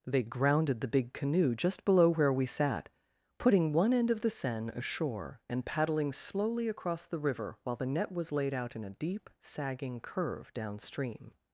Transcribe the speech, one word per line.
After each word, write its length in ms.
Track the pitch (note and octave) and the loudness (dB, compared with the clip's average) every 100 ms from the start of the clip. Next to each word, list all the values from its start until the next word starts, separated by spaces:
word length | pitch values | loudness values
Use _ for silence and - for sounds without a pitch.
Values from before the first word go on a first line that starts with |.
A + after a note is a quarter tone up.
They 180 | - C3 | 0 0
grounded 580 | A#2 A#2+ C#3 D3 D#3 A#2 | 0 0 4 4 2 0
the 60 | A#2+ | 2
big 260 | C3+ B2 | 0 0
canoe 420 | - C#3+ E3 D3+ | -4 0 2 2
just 300 | A2+ F3 - | 2 0 0
below 240 | - F#3 E3+ | 4 6 6
where 240 | D#3+ C#3+ | 6 4
we 120 | C3 | 4
sat, 440 | B2+ - C#3+ F#2+ - _ _ _ _ _ | 0 0 0 0 -6 _ _ _ _ _
putting 360 | - G3 D#3+ | 4 6 4
one 200 | D3+ G#3+ | 4 4
end 180 | B3 A#3 | 2 2
of 100 | A3+ | 2
the 80 | A3+ | 0
seine 400 | - C3 A2+ A2+ | -2 -2 -2 -4
ashore 680 | B2 - - D3+ G#2+ D2 - - | -4 -6 -4 -4 -4 -8 -12 -4
and 160 | B2 | -4
paddling 480 | - D#3 D#3 D#3 D3 | -2 -2 0 2 -2
slowly 540 | - - F#3+ G#3+ A#3 A#3 | -4 -6 -2 -2 -2 -4
across 380 | G#3 F3+ E3 | -4 -4 -6
the 140 | - D#3+ | -6 -2
river 380 | D3 B2 G2+ - | 0 0 -6 -6
while 120 | - A#2+ | -6 -2
the 100 | B2+ | 0
net 260 | D3 G#3 | 0 -2
was 200 | F3 D#3+ | -4 -2
laid 220 | D3 C#3 | -2 0
out 220 | C3 A#2+ A2+ | -2 -6 -6
in 80 | |
a 60 | G2+ | -8
deep, 400 | G2+ D#3+ G3+ - _ | -6 -4 -4 -10 _
sagging 580 | - - C#3 B2+ C3+ B2 | -12 -6 -4 -4 -6 -8
curve 520 | - - D#3 F2+ - | -6 -4 -2 -4 -8
downstream. 760 | B2 G#2+ G#2 - - C3 - G#2 _ _ | -6 -6 -6 -8 -6 -6 -6 -16 _ _